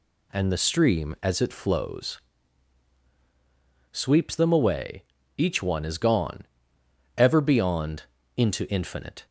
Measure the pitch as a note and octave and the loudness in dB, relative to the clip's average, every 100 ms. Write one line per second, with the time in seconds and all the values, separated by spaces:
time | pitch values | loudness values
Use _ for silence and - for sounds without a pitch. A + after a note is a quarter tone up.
0 | _ _ _ G2+ F#2+ F2+ - E3 D#3 E2 | _ _ _ -2 0 0 0 2 4 2
1 | D2+ D2 F#2 F2+ B2 - G2+ E2+ G#1 - | -2 -4 -4 -2 -4 -4 -2 -2 -2 -10
2 | - - _ _ _ _ _ _ _ _ | -12 -14 _ _ _ _ _ _ _ _
3 | _ _ _ _ _ _ _ _ _ - | _ _ _ _ _ _ _ _ _ -8
4 | - D3+ - - E3 E3 A2 C#2+ G1+ - | 2 2 2 0 2 4 2 0 -8 -14
5 | _ _ _ - F3 - F#2 D#2+ D#2 D#2+ | _ _ _ -4 -2 0 -2 -2 -4 -2
6 | A2+ G#2+ D2 - - _ _ _ _ _ | 2 2 -2 -10 -20 _ _ _ _ _
7 | _ - B2 D#3 C#3+ B2+ F#2 E2+ D#2 D#2 | _ 2 4 6 4 2 2 0 -2 -6
8 | - _ _ - A#2 - G#2+ G2 F2 - | -12 _ _ 0 0 0 -2 -2 -4 -8
9 | - - - | -12 -18 -20